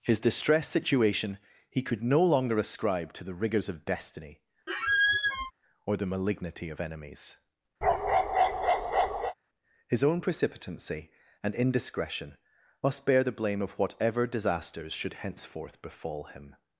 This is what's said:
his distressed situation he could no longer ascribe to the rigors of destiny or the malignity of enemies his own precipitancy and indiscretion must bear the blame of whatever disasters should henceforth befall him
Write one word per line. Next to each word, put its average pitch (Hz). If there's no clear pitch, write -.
his 113
distressed 151
situation 110
he 127
could 107
no 135
longer 131
ascribe 95
to -
the 90
rigors 104
of 82
destiny 78
or 101
the 101
malignity 92
of 78
enemies 78
his 120
own 165
precipitancy 85
and 104
indiscretion 113
must 139
bear 131
the 123
blame 101
of -
whatever 110
disasters 87
should -
henceforth -
befall 76
him 71